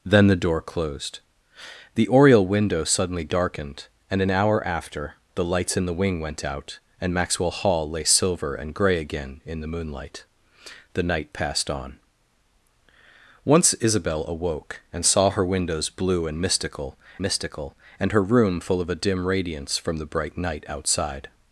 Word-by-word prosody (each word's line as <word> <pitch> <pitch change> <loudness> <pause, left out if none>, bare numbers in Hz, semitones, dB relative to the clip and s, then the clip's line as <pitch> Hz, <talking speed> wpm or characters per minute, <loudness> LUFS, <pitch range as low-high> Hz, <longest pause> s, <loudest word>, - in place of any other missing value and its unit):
Then 100 +1 +7
the 100 - +6
door 85 -3 -1
closed; 75 -5 -6 0.7
the 110 - +2
oriel 130 -7 +8
window 100 -4 +1
suddenly 90 0 +1
darkened, 75 -4 -4 0.2
and 95 - -1
an 95 0 +1
hour 105 +3 +2
after 80 -3 -6 0.2
the 90 - -1
lights 90 +2 -1
in 95 - 0
the 90 - -3
wing 95 0 -1
went 80 -1 -8
out, - - -8 0.2
and 90 0 -3
Maxwell 90 -1 0
Hall 80 -2 0
lay 80 0 -6
silver 90 +1 +4
and 75 0 -10
grey 95 -1 +2
again 75 -4 -8
in 80 0 -9
the 75 - -9
moonlight. 75 -4 -10 0.7
The 95 - 0
night 85 -4 -3
passed - - -2
on. - - -8 1.5
Once 160 +6 +7
Isabel 110 -9 0
awoke, 85 +1 -6
and - - -5
saw 95 0 +7
her 100 -2 0
windows 90 -4 -2
blue 95 -3 -2
and 80 +1 -6
mystical 95 -1 -2 0.2
mystical - - -4 0.2
and 100 0 -1
her 110 -1 +4
room 100 -4 +3
full 90 +1 -2
of 90 0 -5
a 90 - -2
dim 90 +2 -2
radiance 90 -7 -2
from 85 -2 -5
the 80 - -8
bright - - -5
night 85 -4 -5
outside. 70 -2 -2
90 Hz, 165 wpm, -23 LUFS, 80-95 Hz, 1.5 s, oriel